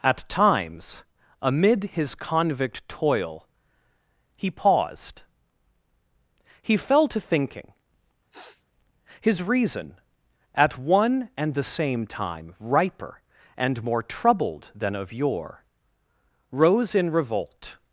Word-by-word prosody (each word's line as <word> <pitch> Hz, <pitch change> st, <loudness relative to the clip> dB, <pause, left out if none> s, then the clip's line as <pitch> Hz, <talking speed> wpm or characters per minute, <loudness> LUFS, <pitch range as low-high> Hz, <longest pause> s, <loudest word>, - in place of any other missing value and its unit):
At -, -, +1 dB
times, 85 Hz, 0 st, +1 dB, 0.4 s
amid 190 Hz, -, +3 dB
his 155 Hz, -9 st, -2 dB
convict 155 Hz, -8 st, -2 dB
toil, 80 Hz, -1 st, -2 dB, 0.9 s
he 195 Hz, -, -3 dB
paused. 195 Hz, +3 st, 0 dB, 1.4 s
He 220 Hz, -2 st, +2 dB
fell 290 Hz, +8 st, +4 dB
to 220 Hz, -, -3 dB
thinking. 150 Hz, -, -3 dB, 1.5 s
His 220 Hz, -5 st, +1 dB
reason, 215 Hz, -, 0 dB, 0.6 s
at 145 Hz, -1 st, +4 dB
one 215 Hz, -, +2 dB
and 150 Hz, 0 st, -2 dB
the 140 Hz, -1 st, -1 dB
same 125 Hz, -10 st, +1 dB
time 85 Hz, -5 st, -8 dB
riper 140 Hz, -, -1 dB, 0.3 s
and 125 Hz, -2 st, -2 dB
more 115 Hz, -1 st, -1 dB
troubled 195 Hz, -, 0 dB
than 100 Hz, -1 st, -3 dB
of 100 Hz, +1 st, -8 dB
yore, 140 Hz, +3 st, -4 dB, 0.9 s
rose 185 Hz, -, +4 dB
in 180 Hz, -4 st, +2 dB
revolt. 140 Hz, -11 st, -3 dB
150 Hz, 100 wpm, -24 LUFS, -, 1.5 s, fell